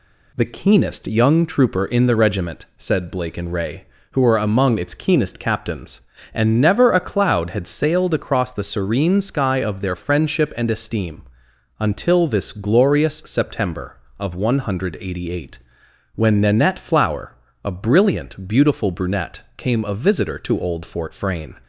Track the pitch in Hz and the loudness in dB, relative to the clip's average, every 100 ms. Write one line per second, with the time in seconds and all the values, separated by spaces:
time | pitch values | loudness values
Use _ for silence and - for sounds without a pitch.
0 | _ _ _ - 117 - 196 208 90 - | _ _ _ -4 -4 0 4 4 4 -4
1 | - 110 127 165 165 - 123 92 98 120 | -2 2 4 4 2 2 2 2 0 2
2 | 123 113 110 95 85 80 - _ - 98 | 2 4 2 2 -4 -8 -18 _ -2 -2
3 | 87 92 85 87 85 87 82 80 - _ | -2 -6 -6 -6 -4 -4 -4 -8 -18 _
4 | _ 131 123 110 107 110 135 107 87 - | _ 0 2 4 2 2 2 0 -2 -4
5 | - 170 95 - 120 107 - 76 - - | 2 2 2 -4 -4 -4 -4 -8 -10 -14
6 | _ _ - - 110 113 147 208 247 - | _ _ -10 -2 2 4 4 4 4 2
7 | - 202 190 95 85 107 87 - 151 175 | -2 -2 0 0 -2 -6 -8 -4 0 0
8 | 185 160 - 131 123 - 98 107 98 120 | 0 -2 0 -2 0 -4 -4 -2 0 2
9 | 160 196 196 - 135 131 120 98 98 92 | 2 2 0 -2 0 0 -2 -2 -4 -4
10 | - 147 156 - 151 - 117 107 - 110 | 0 0 2 0 -2 0 -2 -2 -4 -4
11 | 87 76 - _ _ _ _ _ 107 98 | -4 -8 -20 _ _ _ _ _ -2 0
12 | - 180 165 107 - 107 101 113 139 147 | 2 2 2 0 -2 -8 2 4 4 4
13 | 156 - - - 107 - 98 80 60 - | 0 -2 -6 -4 -4 -4 -4 -4 -12 -18
14 | _ - 101 87 107 139 123 92 92 82 | _ -8 -6 -2 0 0 -2 -4 -4 -6
15 | 95 90 87 90 71 - _ _ _ _ | -8 -6 -6 -6 -10 -20 _ _ _ _
16 | _ - 110 104 104 107 160 185 - 156 | _ 0 2 4 4 4 2 0 -2 0
17 | 98 71 - _ _ _ 104 90 107 151 | 2 -2 -10 _ _ _ -8 -4 2 4
18 | 208 101 67 - 95 113 147 139 101 90 | 4 0 -8 -12 -2 2 4 2 -2 -2
19 | 90 98 80 - - - 127 117 104 101 | -2 -2 -4 -10 -20 -8 -2 -2 -2 -2
20 | 160 208 92 69 - 104 90 85 85 85 | -2 0 -4 -6 -4 -2 -2 -4 -6 -8
21 | 82 - 98 85 73 - | -8 -4 -4 -4 -8 -16